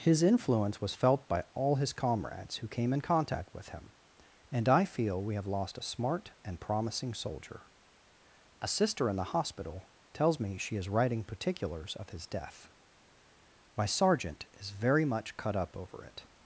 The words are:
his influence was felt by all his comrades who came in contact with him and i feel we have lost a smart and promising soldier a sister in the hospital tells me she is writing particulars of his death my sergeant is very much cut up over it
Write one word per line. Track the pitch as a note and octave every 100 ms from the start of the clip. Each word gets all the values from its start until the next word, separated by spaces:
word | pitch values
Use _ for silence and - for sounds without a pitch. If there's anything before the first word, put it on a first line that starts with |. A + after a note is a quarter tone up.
his | - D#3+
influence | E3+ A#3+ - A2+ G#2 G#2
was | G2+
felt | - B2+ C3+ -
by | F2 -
all | - C#3
his | C3+ C#3
comrades | - B2+ A2+ E2 F#2 F#2 -
who | A2+
came | - A#2+
in | C#3
contact | - E3 D3+ - -
with | - -
him | D2+ - - _ - - _ -
and | B2+ A2
i | C#3+
feel | G3 - A2 F#2
we | G#2
have | G#2
lost | G2 G2 F#2+ -
a |
smart | - - A#2+ F3 - -
and | - F2
promising | - G#2+ A2 - B2+
soldier | A2 - - - - - _ _ _ _ _ - - _ _
a | G#2+
sister | - G#3 - A#2+
in |
the | F#2+
hospital | F2+ E3+ - - E2+ F#2+ - - _
tells | - D#3 D#3
me | G2+ F#2+
she | -
is | G#2+ F#2
writing | G#2+ B2+ A2+
particulars | G2+ G#2+ - F3+ F2 D#2+ D#2 -
of | -
his | E2+
death | - F#2+ - - - _ _ _ _ - _ - - - _ -
my |
sergeant | G#2 - F#3+ D#3+ F2 D2 -
is | - G2
very | G2+ A#2+ D3+
much | D#3 A2 - -
cut | A2
up | G2+ F2 F#2+
over | F#2 -
it | - - - -